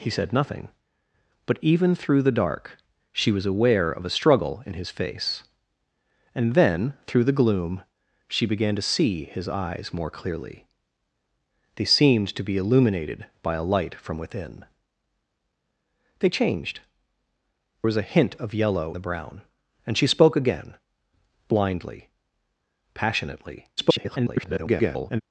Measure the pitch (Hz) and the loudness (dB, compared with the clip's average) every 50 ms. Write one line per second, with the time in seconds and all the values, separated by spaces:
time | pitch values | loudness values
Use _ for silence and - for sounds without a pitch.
0 | - 117 - - 92 - 117 131 147 - - - - - _ _ _ _ _ _ | -6 -4 -4 -4 -4 0 0 -2 0 -2 -6 -12 -12 -16 _ _ _ _ _ _
1 | _ _ _ _ _ _ _ _ _ - - - - 156 165 170 185 180 180 - | _ _ _ _ _ _ _ _ _ -4 -4 0 4 2 4 4 4 2 2 0
2 | - - 143 139 131 135 120 113 98 80 - - _ - - _ _ _ _ _ | 0 2 2 4 4 2 2 2 0 0 -2 -6 _ -20 -20 _ _ _ _ _
3 | _ _ _ - - 120 101 98 95 101 95 101 117 123 117 98 85 80 - - | _ _ _ -2 0 2 2 2 0 0 0 2 4 4 4 4 2 0 -2 -4
4 | 90 90 - - - 156 139 110 - 71 69 - - - 82 87 90 - - - | -6 -6 -6 0 4 4 4 4 2 -4 -6 -8 -12 -12 -10 -10 -10 -10 -6 -6
5 | 80 69 - - - - - - - _ _ _ _ _ _ _ _ _ _ _ | -6 -6 -6 -8 -8 -8 -8 -8 -14 _ _ _ _ _ _ _ _ _ _ _
6 | _ _ _ _ _ _ _ 110 113 117 123 175 165 104 85 80 104 143 - _ | _ _ _ _ _ _ _ -2 0 2 4 4 4 4 4 0 -2 -4 -6 _
7 | _ - - 123 117 131 139 139 123 113 104 92 87 85 90 90 - _ _ _ | _ 0 2 2 4 4 4 4 4 4 4 2 -2 -4 -6 -8 -10 _ _ _
8 | _ _ _ _ _ _ - - 120 98 107 104 110 107 104 101 98 - - - | _ _ _ _ _ _ -4 -2 -2 -2 0 0 0 0 0 -2 -4 -4 0 0
9 | 170 117 92 78 73 - - 95 92 - 80 98 92 85 85 - - - - 85 | 0 0 0 -4 -8 -8 -8 -8 -6 -6 -6 -4 -4 -6 -6 -8 -10 -8 -8 -6
10 | 82 76 - - - 95 82 80 64 52 - - _ _ _ _ _ _ _ _ | -6 -6 -8 -8 -8 -8 -6 -6 -10 -12 -16 -18 _ _ _ _ _ _ _ _
11 | _ _ _ _ _ _ _ _ _ _ _ _ _ _ _ - 104 - - - | _ _ _ _ _ _ _ _ _ _ _ _ _ _ _ -6 0 0 4 6
12 | 147 143 123 110 101 92 - - 95 101 98 98 92 104 127 135 131 110 98 87 | 6 6 6 4 2 -2 -4 -6 -6 -4 -2 -2 0 4 4 6 6 4 2 -2
13 | 78 - 58 - - - _ _ - 82 82 80 82 90 101 98 82 73 - - | -6 -8 -10 -12 -14 -20 _ _ -4 -4 -2 -2 0 0 0 0 0 -2 -10 -14
14 | - - 85 80 82 - - 98 85 60 52 - - _ _ _ _ _ _ _ | -10 -10 -8 -8 -8 -10 -10 -10 -10 -10 -14 -18 -20 _ _ _ _ _ _ _
15 | _ _ _ _ _ _ _ _ _ _ _ _ _ _ _ _ _ _ _ _ | _ _ _ _ _ _ _ _ _ _ _ _ _ _ _ _ _ _ _ _
16 | _ _ _ _ - 180 - - 254 185 110 82 73 - - - _ _ _ _ | _ _ _ _ 0 2 2 2 0 0 0 -2 -6 -8 -10 -12 _ _ _ _
17 | _ _ _ _ _ _ _ _ _ _ _ _ _ _ _ _ - 113 107 110 | _ _ _ _ _ _ _ _ _ _ _ _ _ _ _ _ -2 0 0 0
18 | 98 - - 175 143 127 - - 127 101 - 107 107 107 98 87 78 82 87 90 | -2 2 4 4 4 4 0 -8 -10 -6 -2 0 0 2 0 0 -2 -4 -8 -8
19 | 90 87 87 82 78 60 73 95 - _ _ _ _ _ _ _ _ - 110 - | -6 -6 -6 -6 -8 -12 -16 -18 -20 _ _ _ _ _ _ _ _ -6 -2 0
20 | 151 135 - - 160 160 160 151 131 123 92 73 - - - _ _ _ _ _ | 0 0 6 6 6 6 6 2 0 0 -2 -2 -10 -16 -20 _ _ _ _ _
21 | _ _ _ _ _ _ _ _ _ _ 113 104 98 95 92 87 - - - 92 | _ _ _ _ _ _ _ _ _ _ 2 2 2 2 0 -4 -6 -10 -14 -16
22 | - _ _ _ _ _ _ _ _ _ _ _ _ _ _ _ _ _ _ - | -20 _ _ _ _ _ _ _ _ _ _ _ _ _ _ _ _ _ _ -2
23 | - 110 - - - 73 - - - - 65 - _ _ _ - - - - - | -2 0 0 -2 -4 -6 -10 -12 -14 -16 -16 -16 _ _ _ 2 2 2 2 2
24 | - 196 - 139 120 120 - - - 95 - - 80 - - 82 117 87 67 65 | -2 -6 -2 -2 -2 0 0 -4 -4 -2 -4 -4 0 0 2 2 2 0 0 -4
25 | 65 - - 110 _ _ | -6 -4 -6 -6 _ _